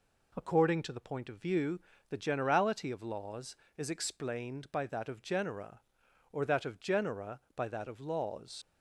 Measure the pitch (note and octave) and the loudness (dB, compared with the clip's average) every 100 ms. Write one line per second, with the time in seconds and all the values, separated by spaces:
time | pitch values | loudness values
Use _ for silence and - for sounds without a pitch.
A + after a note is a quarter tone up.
0 | _ _ _ - - E3+ D#3+ E3 - A#2+ | _ _ _ -10 4 8 8 4 -2 -10
1 | - C3+ B2 G#2+ - F3+ C#3+ F3 - - | -8 -8 -8 -6 0 2 2 -2 -8 -20
2 | _ C#3 D#3 D3 C3+ D#3 G#3 G#3+ C3+ A2+ | _ -4 0 2 6 6 6 2 -4 -4
3 | A2+ G#2 G2+ A2+ C3 - - - C#3+ D#3+ | -4 -6 -6 -8 -10 -16 -18 -6 -4 -2
4 | - - C3 A#2+ A#2+ C3+ C#3 D3+ C3+ A#2+ | -4 -4 -2 -2 -4 -8 -4 -2 0 -2
5 | A2+ A#2 - F3+ G3 G2+ G#2+ - _ _ | -4 -8 -2 0 0 -4 -8 -14 _ _
6 | _ _ _ D3+ C#3+ C#3+ C#3 A2 - G3 | _ _ _ -2 4 4 2 -6 2 2
7 | G3 G2+ G2+ B2 _ - A#2 A2 G#2+ A2 | 2 -4 -6 -10 _ -4 -2 -2 -6 -8
8 | C#3+ E3 A2 - - - - _ | -4 -2 -2 -4 -10 -14 -14 _